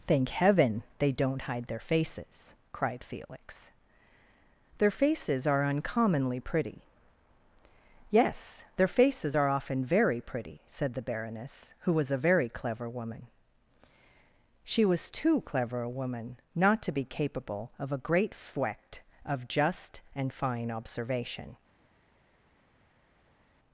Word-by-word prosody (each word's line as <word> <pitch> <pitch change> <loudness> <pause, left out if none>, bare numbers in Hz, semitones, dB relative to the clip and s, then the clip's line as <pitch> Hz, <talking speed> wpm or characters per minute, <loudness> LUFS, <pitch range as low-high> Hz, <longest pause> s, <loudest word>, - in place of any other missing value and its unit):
"Thank 135 -7 +4
Heaven 160 - +5 0.2
they 145 -1 +4
don't 135 0 -1
hide 120 -1 -5
their 115 -2 -5
faces!" 160 +3 -2 0.2
cried - - -3
Felix. - - -11 1.1
"Their 210 -1 +6
faces 240 - +1
are 140 -1 +4
uncommonly 140 - +1
pretty." 155 +4 -3 1.2
"Yes, - - +2
their 185 - +6
faces 245 - +4
are 140 -1 +4
often 135 -1 -1
very 170 - +3
pretty," 110 - -9
said 140 -5 -4
the 130 - -5
Baroness, 115 +1 -7
who 180 - +1
was 150 -4 +1
a 135 - +2
very 165 -4 +4
clever 120 0 -5
woman. 115 0 -9 1.4
She 225 -2 +3
was 175 -3 +1
too 315 -4 +3
clever 125 -2 -2
a 120 - -4
woman 125 -2 -6 0.2
not 200 +5 +5
to - - -1
be 140 -2 -1
capable 125 -4 -5
of 140 0 -6
a 140 - 0
great 175 +9 +2
fwect - - -6 0.2
of 130 -4 -4
just 155 +4 0 0.2
and 135 -1 -2
fine 120 -3 -3
observation. 120 +2 -5
135 Hz, 125 wpm, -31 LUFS, 120-160 Hz, 1.4 s, Their